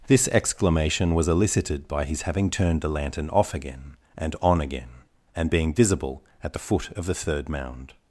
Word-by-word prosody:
This 130 -1 +7
exclamation 85 -5 +2
was 85 +1 +2
elicited 80 -5 +1
by 75 -1 -2
his 75 +1 -4
having 100 0 0
turned 85 -5 +1
the 75 - -2
lantern 75 0 -4
off - - +3
again, 65 +1 -10 0.2
and 80 0 -5
on 90 -1 +5
again, 65 -4 -6 0.5
and 80 -1 -1
being 80 -2 +1
visible 95 - +2 0.2
at - - -7
the - - -6
foot - - -2
of - - -7
the - - -2
third 75 -1 -4
mound. 65 -2 -8
80 Hz, 185 wpm, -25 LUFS, 70-85 Hz, 0.5 s, This